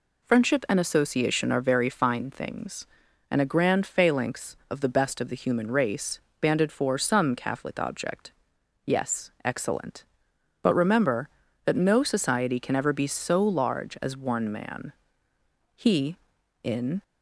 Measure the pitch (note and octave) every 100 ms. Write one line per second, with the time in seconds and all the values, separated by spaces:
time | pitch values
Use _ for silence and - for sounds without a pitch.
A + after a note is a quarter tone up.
0 | _ _ _ B3 A#3+ C#4+ - F#3+ F3 D#3
1 | D3 B2+ A2+ - B2 B2 B2+ B2+ B2 -
2 | B2+ A#2+ B2+ - - - - - - _
3 | _ _ _ C#3 C#3 E3 F3+ F#3+ F#3+ -
4 | F3 C#3 A2+ - - - _ C#3+ C3+ C3+
5 | C3+ - B2 B2 C3 A#2+ G#2+ C3+ A#2+ G2+
6 | - - _ _ D#3 D#3 D#3 - C3+ C3
7 | - G#3+ D3+ B2 G#2+ A2+ - - B1+ -
8 | - - - _ _ _ _ _ - B2+
9 | - - - _ B2 B2+ - D2+ - -
10 | _ _ _ _ _ _ F3+ F3 F3 A3+
11 | F3 A#2 D3 _ _ _ - E3 F3+ A3+
12 | C#4+ G#3+ - B2 B2+ B2+ - C3+ D3 C#3+
13 | C#3+ - - F3+ G#3 D#3+ A#2+ B2+ - -
14 | C3 C3+ C3 A#2 A2 G#2+ - - - _
15 | _ _ _ _ _ _ _ _ A#3+ E3+
16 | C#3 F3 _ _ _ _ - A#2 B2 F#3
17 | _ _